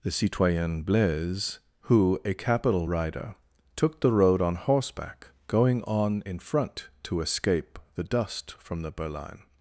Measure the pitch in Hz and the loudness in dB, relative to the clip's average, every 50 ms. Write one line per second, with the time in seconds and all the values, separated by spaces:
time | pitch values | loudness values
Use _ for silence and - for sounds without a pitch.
0 | _ 92 - - 104 98 - - 95 90 85 85 85 82 82 80 78 87 98 110 | _ -4 -2 0 -2 -2 2 2 2 2 2 0 0 -2 -2 -4 0 0 2 2
1 | 110 87 78 76 82 90 92 98 95 - - - _ _ _ _ - - 123 110 | 2 2 0 -2 -4 -4 -4 -4 -6 -8 -8 -10 _ _ _ _ 0 4 4 6
2 | 95 92 92 - - 104 95 - - 127 117 117 - 131 101 90 82 82 87 82 | 6 4 2 0 -2 -6 -6 -4 -2 -2 -2 0 2 0 0 0 0 -2 -2 -2
3 | 82 80 - - - 104 - _ _ _ _ _ _ _ _ - 156 156 - - | -2 -4 -6 -8 -12 -12 -14 _ _ _ _ _ _ _ _ 0 0 0 0 2
4 | - 127 113 104 98 92 92 90 90 87 87 87 - - 139 139 127 - - - | 2 4 6 6 6 6 6 4 2 0 0 -2 0 0 0 0 0 -4 -10 -10
5 | - - - _ - - _ _ _ - - 107 123 127 123 120 - - 110 107 | -12 -12 -14 _ -20 -20 _ _ _ 0 2 4 4 4 2 0 -2 -2 0 0
6 | 104 104 104 104 - 98 90 85 - - - 151 127 - _ - - - _ _ | 0 0 -2 -4 -4 -6 -10 -10 -8 -2 -2 -2 -2 -2 _ -16 -16 -16 _ _
7 | - - 92 85 78 - - - - 101 90 80 - _ _ - - _ _ - | -8 -4 -4 -4 -2 -4 -4 -2 0 2 2 2 0 _ _ -20 -20 _ _ -10
8 | 85 - 123 123 110 - - - - - - - - - 87 85 80 78 76 - | -6 -2 -2 -2 -2 -4 -8 -12 -12 -14 -20 -20 -12 -10 -8 -8 -8 -8 -8 -8
9 | 80 78 76 73 71 - - - - _ _ _ | -8 -8 -8 -10 -12 -14 -16 -20 -20 _ _ _